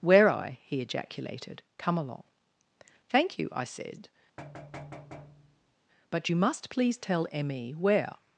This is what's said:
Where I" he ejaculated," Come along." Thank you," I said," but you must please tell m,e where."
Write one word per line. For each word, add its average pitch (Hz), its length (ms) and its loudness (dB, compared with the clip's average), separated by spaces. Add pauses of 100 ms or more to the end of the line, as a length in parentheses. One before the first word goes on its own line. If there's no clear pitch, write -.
Where 190 300 8
I" 135 320 -4
he 139 180 -4
ejaculated," - 800 -8 (160)
Come - 180 0
along." 139 280 -6 (840)
Thank 311 300 2
you," 160 140 -2
I 123 140 -4
said," - 440 -12 (2000)
but 170 200 -2
you 170 80 2
must 208 340 0
please 247 260 2
tell 170 360 0
m,e 139 400 -4
where." 175 420 2 (220)